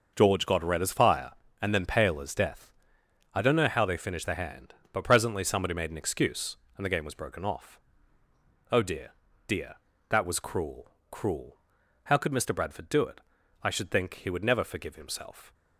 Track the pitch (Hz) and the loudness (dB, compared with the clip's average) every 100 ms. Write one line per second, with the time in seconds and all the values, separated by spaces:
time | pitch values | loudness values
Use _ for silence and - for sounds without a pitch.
0 | _ - 104 98 - 92 82 85 95 - | _ 4 6 6 2 0 2 0 -2 4
1 | 117 73 - - _ _ 101 104 90 - | 6 6 -2 -16 _ _ 0 0 2 2
2 | 104 76 69 - 87 - - _ _ _ | 2 2 -6 -2 -2 -2 -20 _ _ _
3 | _ _ _ 101 117 160 143 123 101 85 | _ _ _ 0 2 4 2 2 2 0
4 | - 85 - 80 85 76 - - _ 101 | -4 -6 -4 -6 -6 -10 -20 -20 _ -8
5 | - 120 117 101 92 101 92 85 80 78 | 4 6 6 0 0 0 0 -2 -4 -6
6 | - - 127 - - - _ - 98 90 | -6 0 -2 -2 -8 -10 _ -8 -2 -2
7 | 76 73 73 85 98 82 - - _ _ | -4 -10 -12 -6 -6 -6 -10 -20 _ _
8 | _ _ _ _ _ _ _ 123 95 80 | _ _ _ _ _ _ _ 2 2 -6
9 | - _ _ _ - 95 65 - _ _ | -8 _ _ _ -4 -4 -4 -16 _ _
10 | _ 110 87 85 - 98 78 62 - _ | _ 0 2 -4 -2 -4 -4 -8 -20 _
11 | _ - 110 76 62 _ _ _ _ _ | _ -4 -4 -4 -8 _ _ _ _ _
12 | - 143 160 131 - 95 80 - 82 147 | 0 0 2 -2 -2 -2 -4 -6 -2 0
13 | 67 - _ _ _ _ 101 - 98 101 | 0 -8 _ _ _ _ -4 -4 -2 -2
14 | 92 - 98 87 107 120 87 78 80 - | -2 -8 -6 -2 2 2 0 -6 -10 -14
15 | 76 - - - - _ _ | -12 -12 -12 -18 -20 _ _